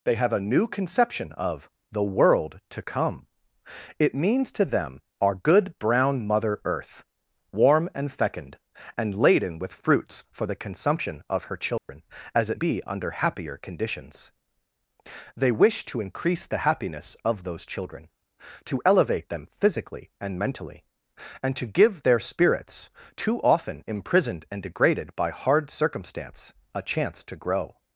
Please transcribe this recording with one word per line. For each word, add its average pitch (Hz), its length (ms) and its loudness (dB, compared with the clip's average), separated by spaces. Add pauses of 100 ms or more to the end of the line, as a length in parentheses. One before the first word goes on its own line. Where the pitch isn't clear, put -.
They 120 120 2
have 117 180 0
a 104 80 0
new 123 240 2
conception 196 680 -2
of 82 360 -6 (220)
'the 104 120 0
world 101 560 2 (120)
to 107 100 -10
come.' 113 460 -6 (720)
It 151 160 2
means 220 380 0
to 202 120 2
them 85 380 -4 (180)
our 101 140 4
good 175 420 4
brown 123 480 2
Mother 107 400 0
Earth, - 380 -6 (480)
warm 143 420 6
and 139 180 -4
fecund 80 460 -4 (400)
and 107 160 -2
laden 101 460 4
with 90 120 -6
fruits - 600 0
for - 160 -4
the 98 80 -4
consumption 101 720 -4
of 95 140 0
her 95 140 -8
children - 440 -6 (320)
as 113 160 2
it 107 100 -2
be 123 300 0
under 98 260 -6
happier 82 480 -4
conditions. 78 760 -8 (1040)
They 127 160 2
wish 175 340 4
to - 160 -4
increase 170 440 -2
the - 240 0
happiness 87 560 -4
of 110 180 0
those 85 220 -8
children, 80 460 -10 (540)
to 135 200 -2
elevate 127 440 4
them 82 180 -8 (100)
physically 110 540 -2 (100)
and 95 160 -6
mentally, 95 480 -6 (560)
and 135 160 -2
to - 80 -4
give 175 380 4
their 123 160 6
spirits, - 720 -2 (240)
too - 260 -2
often 117 460 0
imprisoned 107 640 -2
and 101 100 -6
degraded 98 540 0
by 85 140 0
hard 147 400 0
circumstance, - 840 -6 (220)
a 98 80 -4
chance 127 420 -6
to 90 140 -12
grow. 90 400 -4 (180)